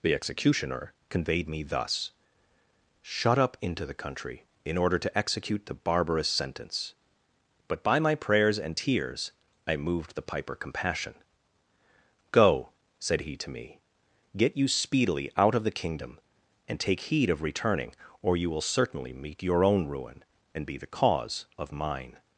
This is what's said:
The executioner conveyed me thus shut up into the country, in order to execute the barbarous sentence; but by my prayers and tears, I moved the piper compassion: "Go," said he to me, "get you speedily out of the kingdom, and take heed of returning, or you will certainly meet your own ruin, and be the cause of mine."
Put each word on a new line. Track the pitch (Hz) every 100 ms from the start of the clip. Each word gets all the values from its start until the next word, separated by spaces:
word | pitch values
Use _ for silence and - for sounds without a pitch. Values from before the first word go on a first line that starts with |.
The | 85
executioner | 71 - - 139 147 67 64 - _ _
conveyed | 90 82 85 78
me | 78
thus | 73 69 57 - - _ _ _ _ _ _ _ _ _
shut | - - 117 127
up | 127 -
into | 92 82
the | 71
country, | - 73 67 64 62 _ _
in | 78 87
order | 90 87
to | - 104
execute | - - - 104
the | -
barbarous | - - 87 82 80 76
sentence; | - 67 - - - - _ _ _ _ _ _ _ _
but | 85
by | 107 139
my | 160
prayers | 151 - 107 107 104
and | 78 85
tears, | - 117 64 64 - _ _ _ -
I |
moved | 78 76 87 76
the | -
piper | - 76 -
compassion: | - 69 - 90 78 - - _ _ _ _ _ _ _ _ _ _ _
"Go," | 120 104 67 64 _ _ _
said | - 80
he | 73
to | 67 -
me, | 62 62 - _ _ _ _ _ 98
"get | 123
you | 143 135
speedily | - - 135 113 73 69 -
out | 101
of | 117
the | 107 -
kingdom, | 85 78 67 - _ _ _ _ -
and | -
take | - 92
heed | - 156 110
of | 78
returning, | 78 - 113 87 58 - - -
or | 92 87
you | 85
will | 78
certainly | - - 123 73 62
meet | 65 73 76
your | 90 87
own | 95 101 73
ruin, | 69 62 62 _ _ _
and | 80
be | 71 69
the | -
cause | - 127 76 57 - - -
of | -
mine." | 73 76 67 62 - _